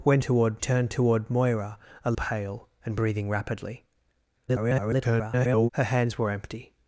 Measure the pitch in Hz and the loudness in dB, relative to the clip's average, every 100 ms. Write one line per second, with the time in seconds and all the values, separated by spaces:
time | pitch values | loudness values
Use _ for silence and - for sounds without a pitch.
0 | 147 139 131 123 113 110 - 127 120 - | 4 2 4 4 2 0 -2 0 0 2
1 | 120 113 107 120 127 110 101 107 - - | 2 2 0 0 0 0 -6 -12 -20 -8
2 | 123 113 - 113 98 104 - _ 113 107 | -4 -2 -2 -4 -6 -10 -16 _ -6 -2
3 | 110 104 101 104 101 113 98 127 _ _ | 0 -2 -2 -4 -4 -8 -8 -14 _ _
4 | _ _ _ _ - 127 113 131 104 131 | _ _ _ _ -4 0 2 0 0 0
5 | 120 117 110 123 127 110 117 - 110 127 | 2 0 0 0 2 2 2 0 0 0
6 | 120 - 110 101 - 117 - _ | 0 -2 -2 -4 -8 -14 -14 _